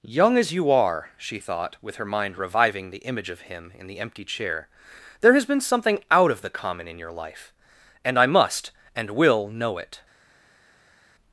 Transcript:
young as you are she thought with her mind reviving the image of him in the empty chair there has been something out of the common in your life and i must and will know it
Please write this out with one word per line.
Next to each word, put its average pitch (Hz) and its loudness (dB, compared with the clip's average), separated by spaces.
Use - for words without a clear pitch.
young 170 2
as 240 2
you 165 0
are 92 2
she - -12
thought 87 -6
with 101 -12
her 110 -6
mind 101 -4
reviving 98 2
the 95 -14
image 110 -6
of 87 -10
him 87 -14
in 92 -18
the 101 -14
empty 107 -10
chair 85 -6
there 233 8
has 277 2
been 277 -2
something 220 -2
out 170 6
of 104 -6
the 98 -10
common 87 -8
in 82 -14
your 85 -14
life 80 -14
and 123 0
i 123 8
must 143 2
and 110 -6
will 113 4
know 113 -4
it - -14